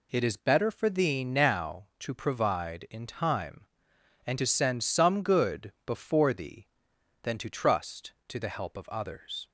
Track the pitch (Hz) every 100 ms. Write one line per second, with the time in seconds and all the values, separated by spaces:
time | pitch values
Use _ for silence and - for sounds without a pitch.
0 | _ 123 117 104 - 147 214 - 220 185
1 | 175 135 127 131 147 95 78 87 - _
2 | - 131 147 123 107 90 85 82 - 110
3 | 117 - 165 123 78 - - _ _ _
4 | _ _ - 131 127 - 135 127 - -
5 | 170 196 196 185 107 78 101 _ - 117
6 | - 156 147 98 76 - - _ _ _
7 | _ _ - 117 113 - 151 87 - -
8 | - _ - 120 107 - 92 98 - 110
9 | 104 - - - -